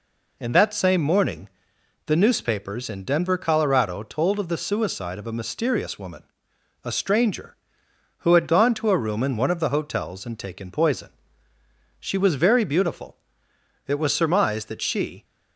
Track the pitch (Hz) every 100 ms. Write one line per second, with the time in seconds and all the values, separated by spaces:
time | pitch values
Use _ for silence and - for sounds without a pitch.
0 | _ _ _ _ 120 156 208 - 185 185
1 | 147 190 113 82 95 _ _ _ _ _
2 | - 160 214 - - 104 - 110 127 98
3 | 95 147 180 185 - 156 147 131 101 90
4 | 113 - 175 202 170 170 - 214 220 -
5 | 90 95 107 113 110 - 240 208 87 -
6 | 92 73 - _ _ _ _ _ 123 -
7 | - 214 240 - - _ _ _ _ _
8 | _ _ 170 175 147 170 240 226 220 180
9 | 110 107 135 110 139 175 147 147 151 104
10 | 80 95 120 113 98 87 95 143 160 131
11 | - _ _ _ _ _ _ _ _ _
12 | - 196 190 139 180 247 180 151 185 -
13 | - _ _ _ _ _ _ _ - 143
14 | 151 - 160 185 160 107 - 110 - 214
15 | 120 92 _ _ _